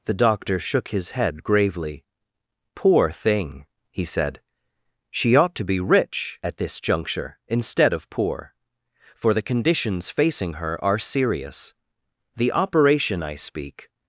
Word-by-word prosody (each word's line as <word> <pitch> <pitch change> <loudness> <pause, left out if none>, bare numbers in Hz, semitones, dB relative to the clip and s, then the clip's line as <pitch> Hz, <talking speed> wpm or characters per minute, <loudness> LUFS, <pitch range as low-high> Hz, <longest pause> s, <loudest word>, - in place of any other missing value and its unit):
The 110 - -1
doctor 105 -3 +2
shook 90 - -2
his 95 -4 -2
head 100 - -2
gravely. 95 -8 0 0.7
"Poor - - +4
thing!" 80 -11 -2 0.2
he - - -4
said. - - -1 0.7
"She 120 +1 +3
ought 170 +5 +5
to 100 -4 -3
be 95 -1 +1
rich, 90 - +1
at - - -5
this - - -2
juncture, - - -3
instead 115 +1 +3
of - - -8
poor, - - -4 0.6
for 115 - +2
the 110 +1 -2
conditions 120 - +1
facing 145 - +1
her 80 +1 -5
are 100 +1 +2
serious. 130 +2 -1 0.6
The 120 +1 +1
operation 145 - +3
I 75 -1 -7
speak 70 -1 -5
105 Hz, 135 wpm, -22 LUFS, 90-120 Hz, 0.7 s, ought